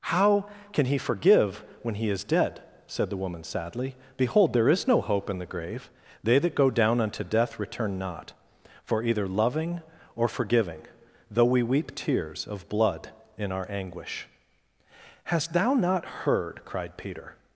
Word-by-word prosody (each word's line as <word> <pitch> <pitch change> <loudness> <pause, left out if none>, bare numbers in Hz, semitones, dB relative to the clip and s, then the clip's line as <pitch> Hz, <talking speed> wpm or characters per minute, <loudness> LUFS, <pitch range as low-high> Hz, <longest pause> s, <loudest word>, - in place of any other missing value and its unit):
"How 200 +3 +4 0.3
can 145 -8 +3
he 140 +2 +2
forgive 135 - +4 0.2
when 115 -2 -3
he 110 +1 -1
is 100 -1 -2
dead?" 105 - +1 0.2
said - - -2
the 95 -2 -4
woman 90 -4 -5
sadly. 125 +13 -5 0.2
"Behold 155 +8 +4
there 120 -2 +4
is 185 +9 +4
no 250 - +6
hope 100 -2 -1
in 95 - -2
the 90 - -6
grave; 85 -1 -8 0.3
they 120 +5 +6
that 175 +1 -1
go 135 -2 +5
down 115 0 +3
unto 110 -2 -1
death 115 +2 0
return 100 -5 -3
not 95 -3 -7 0.5
for 110 - -1
either 110 -4 +1
loving 150 - 0 0.3
or 115 0 +2
forgiving, 110 -10 0 0.5
though 120 +3 +5
we 125 +1 +4
weep 130 +6 0
tears 75 0 -2
of 100 -3 -9
blood 110 +1 0 0.3
in 100 -3 -3
our 95 0 -4
anguish." 95 -3 -7 1.0
"Hast 165 -1 -1
thou 210 +11 +3
not 185 -6 +2 0.2
heard," - - 0
cried - - -7
Peter - - -10
115 Hz, 165 wpm, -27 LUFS, 100-145 Hz, 1.0 s, no